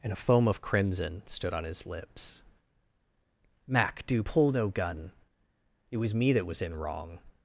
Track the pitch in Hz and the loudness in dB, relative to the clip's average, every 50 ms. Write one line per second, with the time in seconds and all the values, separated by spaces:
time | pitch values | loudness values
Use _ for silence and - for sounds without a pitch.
0 | - 107 98 - - - 123 120 120 113 98 - - - - 101 98 98 92 90 | -4 -6 -6 -2 4 6 6 6 6 4 2 0 -2 0 2 2 2 2 0 -2
1 | 82 80 85 - - - - - - 90 87 82 82 80 80 - - 87 87 85 | -4 -4 -6 -10 -10 -10 -8 -4 -4 -2 -2 -2 -4 -4 -6 -8 -8 -8 -8 -10
2 | - _ - - - - - - - - _ _ _ _ _ _ _ _ _ _ | -10 _ -4 -4 -4 -4 -4 -10 -16 -20 _ _ _ _ _ _ _ _ _ _
3 | _ _ _ _ _ _ _ _ _ _ _ _ _ - 127 127 113 - - - | _ _ _ _ _ _ _ _ _ _ _ _ _ 0 2 2 2 2 -2 -10
4 | - - 131 113 107 - - 165 151 143 131 123 110 104 - - 92 87 90 78 | -4 0 0 0 0 2 4 4 4 4 4 2 0 0 0 -2 -2 -2 -4 -8
5 | 80 92 - _ _ _ _ _ _ _ _ _ _ _ _ _ _ _ 123 117 | -12 -14 -16 _ _ _ _ _ _ _ _ _ _ _ _ _ _ _ -4 -2
6 | 117 107 104 113 123 135 131 113 92 85 82 - - 82 82 78 78 76 76 78 | -2 0 0 2 4 4 4 2 2 0 -4 -4 -4 -4 -4 -6 -6 -6 -6 -6
7 | 78 82 82 - - - _ _ | -8 -12 -14 -18 -20 -20 _ _